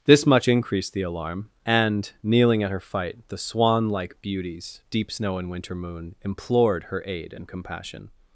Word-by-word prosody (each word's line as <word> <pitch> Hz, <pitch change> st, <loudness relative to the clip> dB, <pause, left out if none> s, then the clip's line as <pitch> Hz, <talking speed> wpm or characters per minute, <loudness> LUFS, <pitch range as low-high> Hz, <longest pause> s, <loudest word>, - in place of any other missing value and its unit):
This 145 Hz, 0 st, +10 dB
much 130 Hz, -5 st, +6 dB
increased 115 Hz, -6 st, +2 dB
the 95 Hz, -, -2 dB
alarm, 85 Hz, +4 st, -6 dB, 0.2 s
and, 110 Hz, -3 st, +3 dB
kneeling 115 Hz, 0 st, +5 dB
at 100 Hz, -, -2 dB
her 95 Hz, -, -3 dB
fight, 100 Hz, +1 st, -5 dB
the -, -, -8 dB
swan 115 Hz, -1 st, +2 dB
like 95 Hz, -4 st, -5 dB
beauties, 90 Hz, -4 st, -7 dB
Deep 110 Hz, -2 st, -2 dB
Snow 100 Hz, -4 st, -3 dB
and 90 Hz, -1 st, -7 dB
Winter 90 Hz, +1 st, -8 dB
Moon 85 Hz, 0 st, -10 dB
implored 100 Hz, -2 st, +2 dB
her -, -, -6 dB
aid -, -, -8 dB
and -, -, -14 dB
compassion. 90 Hz, 0 st, -11 dB
100 Hz, 170 wpm, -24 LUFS, 90-115 Hz, 0.2 s, This